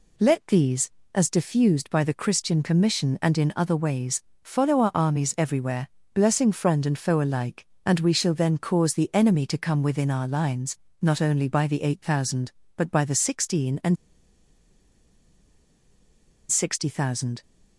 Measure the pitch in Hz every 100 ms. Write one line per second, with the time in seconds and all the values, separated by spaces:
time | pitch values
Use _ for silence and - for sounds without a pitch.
0 | _ _ 226 330 - 190 135 127 - -
1 | - 196 165 180 - 233 233 147 - 160
2 | 151 - - 190 - 160 147 170 214 -
3 | 139 131 165 156 151 - 175 160 156 131
4 | 127 - _ - - - 277 285 214 175
5 | 160 147 139 - 156 139 127 123 131 -
6 | - - 208 226 247 185 180 151 143 143
7 | - 160 143 131 123 - _ - - 170
8 | 165 160 208 156 165 156 - 175 160 -
9 | 160 202 226 160 139 151 165 151 143 139
10 | 139 131 127 143 156 127 131 - - _
11 | 165 151 151 143 139 151 147 147 147 143
12 | - 147 131 127 123 - - - 165 156
13 | 143 135 - - - 170 131 135 175 175
14 | _ _ _ _ _ _ _ _ _ _
15 | _ _ _ _ _ _ _ _ _ _
16 | _ _ _ _ - - - - 147 -
17 | 135 123 123 120 _ _ _